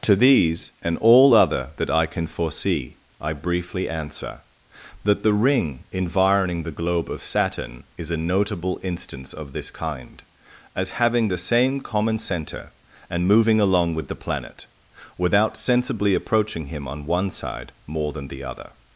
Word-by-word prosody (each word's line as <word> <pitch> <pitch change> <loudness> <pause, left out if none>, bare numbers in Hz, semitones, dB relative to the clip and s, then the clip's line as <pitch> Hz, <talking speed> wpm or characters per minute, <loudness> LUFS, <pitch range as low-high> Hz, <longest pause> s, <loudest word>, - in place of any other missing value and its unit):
To 100 - +5
these, 100 -8 +4
and 85 0 -1
all 120 +3 +7
other 65 - +3
that - - -3
I 80 0 +2
can 85 - -4
foresee, 80 -6 -1 0.2
I 75 +1 -3
briefly 90 +4 -3
Answer, 80 -2 -4 0.6
That 105 0 +2
the 105 0 +3
Ring 105 - +1
environing 95 -1 +1
the 80 - -6
Globe 85 +2 -2
of - - -6
Saturn - - -1
is - - -6
a 85 - -1
notable 90 +2 -1
Instance 70 -7 -4
of 75 -3 -9
this - - -1
kind, 75 -5 -8 0.5
as - - -1
having 120 -1 +3
the 90 -3 -2
same 125 +9 +3
common 110 -1 -1
Center, 90 -8 -3 0.4
and 85 +1 -1
moving 110 +2 +5
along 90 -5 +2
with 80 -3 -5
the - - -5
Planet, - - -6 0.5
without 100 +5 +2
sensibly 110 -3 +2
approaching 105 -9 -1
him 75 -2 -7
on 70 +2 -7
one 90 +4 0
side - - -3
more 75 0 -3
than 70 -2 -8
the 70 0 -9
other. - - -9
90 Hz, 160 wpm, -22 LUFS, 80-105 Hz, 0.6 s, all